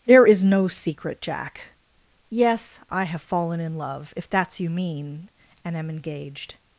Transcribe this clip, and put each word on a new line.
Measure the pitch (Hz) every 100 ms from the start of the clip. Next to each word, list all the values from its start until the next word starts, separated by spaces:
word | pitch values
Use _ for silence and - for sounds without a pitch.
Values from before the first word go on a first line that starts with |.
| -
"There | 254
is | 226 202 190
no | 196 185
secret, | - - 151 156 -
Jack. | - 139 135 - - _ _ _ _ _ _
Yes, | 220 233 226 - - -
I | 185
have | 185 165
fallen | - 180 165 170
in | 165 160
love, | 139 135 147 -
if | -
that's | 190 180 -
you | 170
mean, | 170 180 147 143 147 180 _ _ _
and | 170 165
am | 160
engaged." | 156 147 147 143 143 - - _